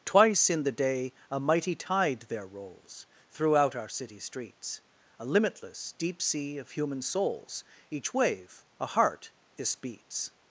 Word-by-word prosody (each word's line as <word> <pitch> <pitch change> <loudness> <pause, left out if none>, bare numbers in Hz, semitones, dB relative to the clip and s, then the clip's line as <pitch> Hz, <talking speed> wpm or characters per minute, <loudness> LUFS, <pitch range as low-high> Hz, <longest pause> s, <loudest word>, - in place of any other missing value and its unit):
Twice 210 0 +8
in 165 -4 +1
the 140 - +1
day 130 -1 -1 0.2
a 135 - -2
mighty 165 +5 +2
tide 185 -12 +1
there 105 -4 -6
rolls 100 -1 -15 0.2
Throughout 150 -3 +4
our 110 - -6
city 110 -3 -8
streets, 115 +1 -8 0.4
A 115 - -9
limitless, 205 - 0
deep 170 +1 -3
sea 145 -1 0
of 130 -3 -11
human 140 -3 -3
souls, 190 +9 -2 0.3
Each 145 -4 -4
wave, 95 - 0
a - - -3
heart - - +2 0.2
this - - 0
beats. - - -6
145 Hz, 150 wpm, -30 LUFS, 125-170 Hz, 0.4 s, Twice